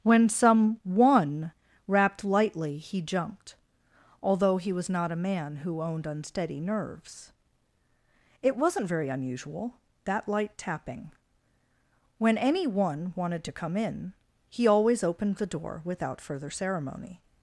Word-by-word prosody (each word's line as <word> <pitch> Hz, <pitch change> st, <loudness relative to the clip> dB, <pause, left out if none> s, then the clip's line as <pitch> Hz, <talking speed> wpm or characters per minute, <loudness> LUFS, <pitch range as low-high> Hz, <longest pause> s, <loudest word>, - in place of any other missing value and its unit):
When 230 Hz, 0 st, +8 dB
some 225 Hz, 0 st, +6 dB
one 185 Hz, -, +5 dB, 0.4 s
rapped 200 Hz, +1 st, +3 dB
lightly 195 Hz, -7 st, +1 dB
he 185 Hz, +4 st, -6 dB
jumped, 185 Hz, +5 st, -5 dB, 0.7 s
although 195 Hz, -1 st, +3 dB
he 185 Hz, +1 st, -3 dB
was 180 Hz, 0 st, -4 dB
not 170 Hz, -2 st, -1 dB
a 170 Hz, -, -4 dB
man 170 Hz, -5 st, -3 dB
who 160 Hz, +2 st, -6 dB
owned 160 Hz, -1 st, -5 dB
unsteady 150 Hz, +1 st, -6 dB
nerves. 210 Hz, +5 st, -7 dB, 1.1 s
It 265 Hz, 0 st, +2 dB
wasn't 315 Hz, -, +1 dB
very 160 Hz, -5 st, -2 dB
unusual, 135 Hz, -, -6 dB, 0.3 s
that 195 Hz, 0 st, -2 dB
light 210 Hz, 0 st, -2 dB
tapping. -, -, -8 dB, 1.1 s
When 225 Hz, -1 st, +4 dB
any 295 Hz, +9 st, +2 dB
one 185 Hz, -, -1 dB
wanted 175 Hz, -2 st, -4 dB
to 150 Hz, -, -8 dB
come 170 Hz, +5 st, -5 dB
in 205 Hz, -4 st, -4 dB, 0.4 s
he 240 Hz, -1 st, +1 dB
always 215 Hz, +1 st, +5 dB
opened 190 Hz, +3 st, -1 dB
the 210 Hz, -, -3 dB
door 160 Hz, -1 st, -8 dB
without 180 Hz, 0 st, -5 dB
further 145 Hz, -1 st, -9 dB
ceremony. 185 Hz, -1 st, -6 dB
190 Hz, 135 wpm, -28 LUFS, 165-215 Hz, 1.1 s, When